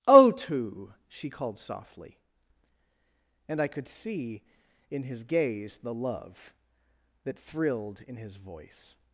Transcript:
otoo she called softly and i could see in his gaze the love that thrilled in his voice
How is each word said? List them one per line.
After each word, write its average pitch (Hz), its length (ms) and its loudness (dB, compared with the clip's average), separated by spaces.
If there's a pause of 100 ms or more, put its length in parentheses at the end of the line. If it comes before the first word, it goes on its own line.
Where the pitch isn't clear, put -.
otoo 123 840 8 (140)
she - 220 -10
called 117 300 -8
softly - 600 -14 (1300)
and 151 140 -4
i 147 60 0
could 143 200 -10
see 131 560 -10 (460)
in 139 140 -6
his 123 200 -10
gaze 117 540 -2
the 120 160 -10
love 117 600 -8 (720)
that 135 160 -8
thrilled 113 640 -4
in 123 140 -16
his 107 220 -14
voice 92 580 -18 (180)